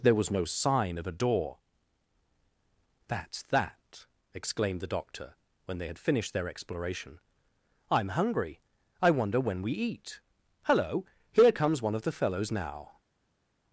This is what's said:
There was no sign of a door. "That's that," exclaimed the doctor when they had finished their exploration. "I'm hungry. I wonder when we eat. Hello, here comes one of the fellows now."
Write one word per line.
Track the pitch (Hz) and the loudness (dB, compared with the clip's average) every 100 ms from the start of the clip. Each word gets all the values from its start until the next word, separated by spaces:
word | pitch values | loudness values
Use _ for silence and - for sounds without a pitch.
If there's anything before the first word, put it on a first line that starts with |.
There | 123 | 6
was | 107 98 | 6 4
no | 98 | 0
sign | 82 - 143 135 95 87 | 0 0 2 2 0 -4
of | |
a | 90 | -6
door. | 82 123 107 73 65 _ _ _ _ _ _ _ _ _ _ _ _ _ _ - | -2 0 2 -2 -10 _ _ _ _ _ _ _ _ _ _ _ _ _ _ -8
"That's | 110 - - | -8 -6 -14
that," | - 135 101 - _ - - _ _ | -2 0 0 -8 _ -20 -20 _ _
exclaimed | 92 - - 101 90 | -10 -8 -2 -2 -2
the | 90 | -4
doctor | 95 - - 67 _ _ _ | -6 -6 -14 -16 _ _ _
when | - 90 | -10 -8
they | 82 | -6
had | 85 | -4
finished | - 135 - | 0 0 0
their | 98 90 | -4 -4
exploration. | 73 - 87 87 92 - 95 _ _ _ _ _ _ _ | -8 -10 -6 -4 -6 -10 -20 _ _ _ _ _ _ _
"I'm | 147 98 | 0 0
hungry. | 110 220 175 85 73 _ _ _ _ | -2 0 -2 -4 -10 _ _ _ _
I | 175 | 2
wonder | 143 104 117 | 4 2 0
when | 123 92 | 0 -2
we | 101 | -4
eat. | 180 233 135 - - _ _ _ _ | -2 -4 -6 -14 -20 _ _ _ _
Hello, | - 247 85 139 - _ _ | 2 2 2 -6 -8 _ _
here | - 233 | 6 6
comes | 226 151 151 | 6 0 2
one | 110 | 0
of | 110 | 0
the | 165 | -4
fellows | - 117 98 104 | -2 -2 0 -2
now." | 107 78 73 73 - _ _ _ _ _ _ _ | -2 -4 -8 -14 -20 _ _ _ _ _ _ _